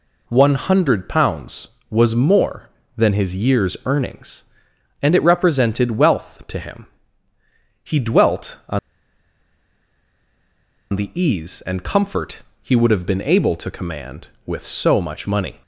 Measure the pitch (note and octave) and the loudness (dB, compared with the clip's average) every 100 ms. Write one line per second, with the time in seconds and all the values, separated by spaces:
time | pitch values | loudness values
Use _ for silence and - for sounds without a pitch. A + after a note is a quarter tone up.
0 | _ _ _ A#2+ C#3+ C#3 - F#3+ D#3 G#2+ | _ _ _ 4 4 2 2 2 2 0
1 | - D#3 C3 D#2+ B1+ - - _ _ A2 | 0 0 0 -2 -10 -14 -16 _ _ 2
2 | A#2 A2+ C#3+ G3 - - - _ _ - | 2 4 4 4 2 -4 -20 _ _ 0
3 | A2 G#2 F#2+ F#2 A#2+ B2+ F#2+ - B2+ C#3+ | 2 2 -2 0 2 2 2 -2 -2 -2
4 | A2+ - - - _ _ _ _ _ _ | -2 -8 -18 -18 _ _ _ _ _ _
5 | D3 D#3+ D#3+ F3 F3+ C3+ A#2 A2 A#2+ A2+ | 2 4 4 4 2 2 0 2 0 4
6 | D#3 C#3 - - - - - - - _ | 2 2 -4 -20 -10 -10 -10 -16 -20 _
7 | _ _ _ _ _ _ _ _ - D3+ | _ _ _ _ _ _ _ _ -4 -2
8 | A2 A#2+ D3 F#2 - - - G2+ _ _ | 2 2 2 0 -8 -18 -6 -6 _ _
9 | _ _ _ _ _ _ _ _ _ _ | _ _ _ _ _ _ _ _ _ _
10 | _ _ _ _ _ _ _ _ _ F#2+ | _ _ _ _ _ _ _ _ _ -6
11 | G2+ F3 F3 F#2 D#2+ - - F#2 - G2+ | -4 -2 0 0 -6 -10 -6 -6 -4 -6
12 | G2+ F2+ D#2 - - _ - B2 A#2 G2+ | -4 -6 -8 -14 -18 _ -2 0 2 0
13 | F2 F#2+ C3 F#3 A#2 E2 F#2 - F2 D2+ | 0 -4 0 0 0 -4 -8 -8 -8 -8
14 | B1+ C#2 - _ - E2 - - E3 A#2+ | -12 -16 -18 _ -10 -8 -6 -2 0 0
15 | E2+ D2+ - G2+ D#2+ - | 0 -8 -4 -2 -4 -10